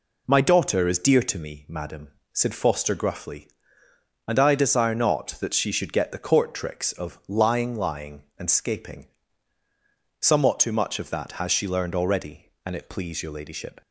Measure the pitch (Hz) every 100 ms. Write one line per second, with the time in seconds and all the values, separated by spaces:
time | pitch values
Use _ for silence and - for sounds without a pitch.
0 | _ _ - 139 135 180 - 95 90 90
1 | - 131 - 90 76 76 73 82 76 78
2 | 73 _ _ - 110 - 123 - - 90
3 | 101 - - 76 - _ _ _ _ _
4 | _ _ - 117 143 139 135 127 113 113
5 | 117 73 - - 98 - 110 - 90 104
6 | 90 - - 160 - - - - - -
7 | 87 - - 104 110 120 120 117 90 73
8 | 73 73 _ _ 90 - - 107 - 76
9 | - _ _ _ _ _ _ _ _ _
10 | _ _ - 151 135 - 117 110 101 -
11 | 87 80 73 - 90 - 98 92 87 87
12 | 90 98 80 73 _ _ - 90 - -
13 | 87 82 80 76 78 80 - - _